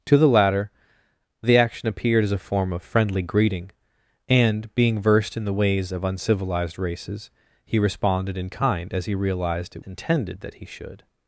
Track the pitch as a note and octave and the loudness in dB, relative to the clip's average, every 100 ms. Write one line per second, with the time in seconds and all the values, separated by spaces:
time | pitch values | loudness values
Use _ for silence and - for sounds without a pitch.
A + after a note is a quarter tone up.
0 | - C#3+ D3+ A2+ G2 G2 G#2 _ _ _ | 4 4 6 6 4 2 -4 _ _ _
1 | _ _ _ _ A2+ A#2+ A#2 - A#2 G#2 | _ _ _ _ 4 4 4 -2 -6 -2
2 | A#2 A2+ G#2 G2 - G2 F#2 F2 - A2+ | 0 2 2 -2 -2 -2 0 -4 -2 0
3 | G#2+ F#2+ F2+ G#2+ A2 F#2 F2+ _ _ _ | 0 -2 0 2 2 0 -10 _ _ _
4 | _ _ - B2+ A#2 G#2+ G#2+ - A#2+ G#2+ | _ _ 2 4 4 0 -4 0 2 2
5 | G#2 G#2+ G#2+ A#2+ G#2 G2 G2+ G2 F#2 F2+ | 4 4 2 -6 -4 0 2 0 -2 -4
6 | F#2 F#2+ - G2+ F#2+ F2 E2+ - F2+ E2+ | -4 -4 -2 0 0 -4 -4 -4 -6 -6
7 | - G2+ - _ _ _ _ A2 G2+ - | -8 -10 -12 _ _ _ _ 0 0 0
8 | G2+ F#2 F#2+ F#2+ F#2 - C3 F2+ F2+ F#2 | 0 0 -2 -6 -8 -2 -2 -2 -4 -6
9 | F2+ G2 G2 F#2 F2 E2+ F2 - - F#2+ | -4 -2 -2 -2 -2 -4 -6 -12 -14 -12
10 | - E3 F#2+ G2 - - F#2+ - C#2+ G2 | -2 -2 -2 -8 -12 -14 -18 -14 -16 -16
11 | _ _ | _ _